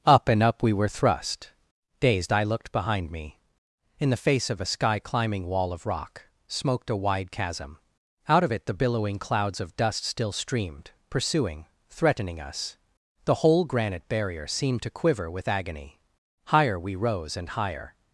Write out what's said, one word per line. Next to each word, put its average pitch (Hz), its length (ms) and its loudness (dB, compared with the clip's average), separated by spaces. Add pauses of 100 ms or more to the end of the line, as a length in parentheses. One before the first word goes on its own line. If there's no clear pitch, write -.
Up 156 220 8
and 110 140 6
up 113 220 4
we 110 100 4
were 101 140 2
thrust. - 640 0 (480)
Dazed 107 340 2
I 104 100 4
looked 107 280 -2
behind 95 400 -2
me. 80 280 -10 (600)
In 147 100 2
the 120 140 2
face 139 260 2
of 98 100 -4
a 95 120 -4
sky 110 260 0
climbing 107 480 -2
wall 92 260 0
of 85 140 -10
rock, - 380 -6 (240)
smoked - 420 -2
a 117 60 0
wide 98 340 -2
chasm. 80 480 -6 (500)
Out 170 160 6
of 143 80 0
it 107 160 -4
the 107 80 -4
billowing 107 460 0
clouds 101 400 -2
of 87 160 -8
dust 110 300 -2
still 107 260 -4
streamed, 90 600 -6 (180)
pursuing, 101 560 -2 (240)
threatening 98 500 0
us. - 380 -10 (480)
The 143 100 4
whole 165 300 4
granite 107 420 -2
barrier 92 400 -4
seemed 131 360 -2
to 113 60 -6
quiver 101 400 0
with 92 200 -6
agony. 82 500 -6 (460)
Higher 131 340 2
we 95 160 -6
rose 95 400 -2
and 85 140 -8
higher. 92 440 -6 (200)